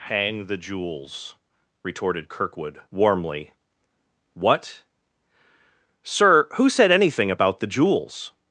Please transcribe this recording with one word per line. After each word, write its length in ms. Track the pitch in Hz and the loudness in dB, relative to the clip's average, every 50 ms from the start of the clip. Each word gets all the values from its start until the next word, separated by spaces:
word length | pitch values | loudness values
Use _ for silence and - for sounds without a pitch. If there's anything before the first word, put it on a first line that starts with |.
| - | -8
"Hang 420 | - 113 101 101 104 110 107 98 | -4 -2 -2 -2 -2 -4 -6 -8
the 100 | 92 101 | -8 -8
jewels!" 760 | 92 85 98 98 95 90 87 80 69 69 71 - - - - - _ _ _ _ _ _ _ _ _ - | -8 -8 -10 -8 -8 -6 -8 -8 -10 -12 -14 -16 -16 -16 -18 -20 _ _ _ _ _ _ _ _ _ -12
retorted 440 | 90 - - 104 92 87 85 78 | -12 -8 -4 -4 -4 -4 -4 -8
Kirkwood 540 | _ - - 101 90 - 85 78 76 73 - - _ | _ -8 -8 -8 -8 -6 -10 -12 -12 -12 -16 -20 _
warmly. 640 | - 92 104 107 98 92 85 80 73 76 76 - _ _ _ _ _ _ _ _ _ _ _ _ _ _ _ _ | -2 2 2 2 2 2 -2 -6 -8 -8 -12 -14 _ _ _ _ _ _ _ _ _ _ _ _ _ _ _ _
"What" 520 | _ 85 90 - 233 247 - - - - _ _ _ _ _ _ _ _ _ _ _ _ _ _ _ _ _ _ _ _ _ _ _ _ _ | _ -2 0 0 0 0 -2 -16 -20 -20 _ _ _ _ _ _ _ _ _ _ _ _ _ _ _ _ _ _ _ _ _ _ _ _ _
"Sir, 420 | - - - 208 196 170 151 143 _ - | -10 0 4 4 6 6 4 4 _ 0
who 140 | - 262 269 | 2 2 2
said 240 | - - 226 185 | 4 4 6 6
anything 400 | 175 190 208 165 - - 104 98 | 6 4 4 2 2 0 0 0
about 300 | 92 - 101 95 98 - | 2 2 2 2 2 0
the 60 | - | -6
jewels?" 640 | 104 92 127 151 196 165 110 - - - - - - _ _ _ _ | -6 0 0 2 2 2 0 -4 -8 -14 -16 -16 -18 _ _ _ _